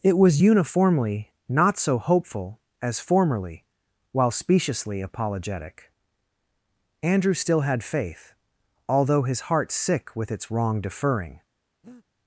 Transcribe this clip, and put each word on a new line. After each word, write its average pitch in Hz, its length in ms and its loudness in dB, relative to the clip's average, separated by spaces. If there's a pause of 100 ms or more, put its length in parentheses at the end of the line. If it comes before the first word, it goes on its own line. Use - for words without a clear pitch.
It 190 140 4
was 175 260 6
uniformly 175 920 2 (160)
not 165 280 2
so 131 220 0
hopeful 110 600 -2 (200)
as 120 200 -6
formerly, 120 640 0 (480)
while 127 180 2
speciously 117 720 -2
apologetic. 95 880 -8 (1120)
Andrew 185 320 2
still 160 260 0
had 135 220 -2
faith, 101 520 -6 (540)
although 139 340 2
his 127 180 -4
heart 156 320 -4
sick - 420 -4
with 113 160 -6
its - 220 -8
wrong 113 280 -2
deferring. 92 600 -4 (880)